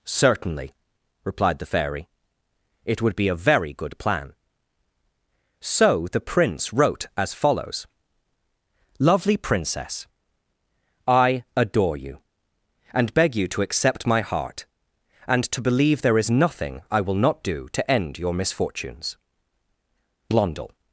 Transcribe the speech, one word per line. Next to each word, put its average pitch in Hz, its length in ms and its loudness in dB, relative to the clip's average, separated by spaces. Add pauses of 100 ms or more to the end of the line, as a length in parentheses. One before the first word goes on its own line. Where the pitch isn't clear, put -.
'Certainly,' 82 680 0 (500)
replied 92 360 0
the 80 60 -8
fairy, 73 420 -4 (800)
'it 113 160 -2
would 113 140 0
be 101 120 2
a 92 80 2
very 90 380 0
good 71 240 -10
plan.' 82 360 -4 (1300)
So 113 520 2
the 117 100 -2
prince 113 520 0
wrote 120 320 2 (100)
as 95 200 -2
follows: - 500 -2 (1120)
'Lovely 185 400 4
Princess, - 720 -4 (1000)
I 127 360 4 (120)
adore 98 420 2
you, 67 240 -14 (720)
and 123 220 0
beg 160 200 4
you 92 140 0
to - 140 -2
accept - 440 0
my 113 140 2
heart, 76 460 -6 (600)
and 123 240 0
to 127 100 -6
believe 131 400 2
there 113 180 4
is 110 120 0
nothing 98 500 0 (100)
I 107 100 2
will 95 140 -2
not 120 280 2
do 73 300 -4
to - 180 -4
end 90 280 -2
your 87 160 -2
misfortunes. - 840 -6 (1120)
BLONDEL. 95 420 0 (220)